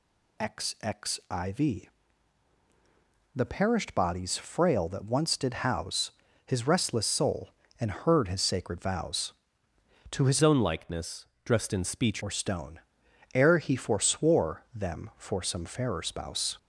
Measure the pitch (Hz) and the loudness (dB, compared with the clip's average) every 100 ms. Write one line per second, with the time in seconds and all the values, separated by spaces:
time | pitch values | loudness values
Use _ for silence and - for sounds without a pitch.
0 | _ _ _ _ 110 - - - 107 - | _ _ _ _ -8 -6 -8 -6 -6 -6
1 | - - _ 90 92 101 151 92 - _ | -8 -8 _ -6 -4 -2 -2 -2 -10 _
2 | _ _ _ _ _ _ _ _ _ _ | _ _ _ _ _ _ _ _ _ _
3 | _ _ _ 127 120 - 208 233 - - | _ _ _ -4 -4 0 2 2 0 0
4 | 87 90 92 - - - 175 117 82 98 | 0 -2 -6 -6 -6 0 2 2 0 -6
5 | 104 127 165 - 131 - 131 92 92 - | -2 -2 0 -2 -2 -2 -2 -2 -4 -4
6 | - _ _ _ - 127 117 185 - 117 | -6 _ _ _ -4 -2 2 2 2 0
7 | - - 139 - 71 _ _ _ 110 87 | 0 0 0 -2 -8 _ _ _ -6 -2
8 | - 165 98 98 - 95 - 87 95 95 | 2 2 2 -2 -2 -2 -4 -6 -4 -4
9 | - 95 - _ _ _ _ _ _ _ | -4 -6 -6 _ _ _ _ _ _ _
10 | - - 135 139 156 143 95 80 - 85 | -10 2 4 6 6 6 4 0 -4 -6
11 | 82 - - _ - 113 - 98 87 - | -6 -12 -16 _ 0 0 2 -2 -2 0
12 | 117 101 101 - - 92 69 82 _ _ | 0 0 -6 -6 -4 -4 -6 -16 _ _
13 | _ _ _ 127 143 170 - 131 - 104 | _ _ _ 4 6 6 2 -2 0 2
14 | - - 151 160 80 - _ 110 92 85 | 2 2 4 4 2 -4 _ -8 -6 -6
15 | 90 - - 98 - 92 85 - 123 85 | -12 -16 -6 -4 -2 -6 -8 -6 -4 -4
16 | - - - - - - | -6 -8 -8 -4 -6 -6